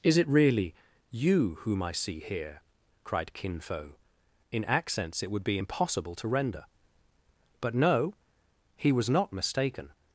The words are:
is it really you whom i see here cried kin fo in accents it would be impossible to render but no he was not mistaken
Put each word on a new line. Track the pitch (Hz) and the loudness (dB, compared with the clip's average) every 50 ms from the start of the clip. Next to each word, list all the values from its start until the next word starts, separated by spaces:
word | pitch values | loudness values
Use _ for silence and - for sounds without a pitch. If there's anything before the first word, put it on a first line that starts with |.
| - | 4
is | 165 156 | 6 4
it | 170 165 | 6 4
really | 147 139 151 151 139 123 110 95 82 - _ _ _ _ _ _ _ | 6 6 6 6 6 4 2 0 -2 -6 _ _ _ _ _ _ _
you | - 113 135 175 196 185 123 92 80 - | -8 0 2 4 4 4 4 2 -2 -4
whom | - 110 104 95 90 | -2 -2 0 0 -2
i | 87 | -4
see | 85 - - - 85 78 | -4 -6 -6 -6 -6 -8
here | - - 101 85 76 76 76 - _ _ _ _ _ _ _ _ _ | -8 -6 -6 -6 -6 -8 -12 -18 _ _ _ _ _ _ _ _ _
cried | - 104 85 80 - _ | -4 -2 -2 -2 -4 _
kin | - - 95 87 80 | -8 -6 -6 -6 -6
fo | - - 92 78 76 73 - _ _ _ _ _ _ _ _ _ _ _ | -6 -6 -6 -6 -6 -10 -16 _ _ _ _ _ _ _ _ _ _ _
in | - 113 104 | -4 -4 0
accents | - 123 160 - - - - 92 82 - - | 0 0 0 0 -2 -4 -4 -4 -4 -6 -6
it | - 95 | -6 -4
would | 104 104 95 | -4 -2 -2
be | 107 101 | -2 -2
impossible | 98 98 - - - 180 170 - - 80 87 87 | -2 -4 -6 -2 -2 -2 0 0 -4 -4 -6 -10
to | - - | -8 -4
render | 110 123 135 139 127 90 76 - _ _ _ _ _ _ _ _ _ _ _ _ _ _ _ _ _ _ _ | -2 -2 0 0 -2 -4 -6 -12 _ _ _ _ _ _ _ _ _ _ _ _ _ _ _ _ _ _ _
but | - 120 110 | -6 -2 0
no | 123 143 180 156 117 139 170 - _ _ _ _ _ _ _ _ _ _ _ _ | 2 2 4 4 2 0 -2 -6 _ _ _ _ _ _ _ _ _ _ _ _
he | _ - 147 | _ 2 2
was | 135 120 113 113 | 4 4 2 2
not | 131 175 202 - | 2 2 2 0
mistaken | - 95 - - - 131 135 135 131 - 71 73 - _ _ _ | -4 -6 -6 -2 -2 -2 -2 -2 -4 -8 -14 -14 -20 _ _ _